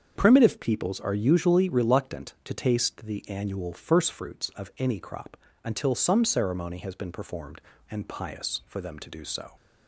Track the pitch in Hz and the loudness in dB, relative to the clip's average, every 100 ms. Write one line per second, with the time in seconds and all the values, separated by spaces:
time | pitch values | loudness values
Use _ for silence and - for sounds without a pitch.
0 | _ - 208 262 233 - - 107 90 95 | _ 4 8 10 8 4 -2 0 -2 -4
1 | 101 104 113 170 180 175 190 131 117 135 | -2 0 4 4 4 4 4 2 4 2
2 | - - - _ - - 127 120 - - | 2 -12 -12 _ -10 -2 0 2 0 -6
3 | 107 104 - 98 104 98 87 - - 170 | -8 -8 -6 -6 -4 -4 -6 -8 2 2
4 | - - - - - - 98 - 131 101 | 2 -6 -12 -10 -12 -10 -12 -4 -2 -2
5 | - - - - _ _ 117 107 139 123 | -6 -12 -12 -20 _ _ -8 -2 -2 0
6 | - 214 233 135 98 90 87 90 98 - | 2 2 2 0 0 -2 -6 -6 -8 -8
7 | 92 - - 85 73 78 - _ _ 107 | -8 -8 -8 -10 -10 -16 -20 _ _ -8
8 | 95 - 90 - - - _ 98 87 78 | -8 -8 -10 -8 -8 -8 _ -10 -8 -12
9 | - 82 73 - - - _ _ | -14 -12 -10 -10 -12 -18 _ _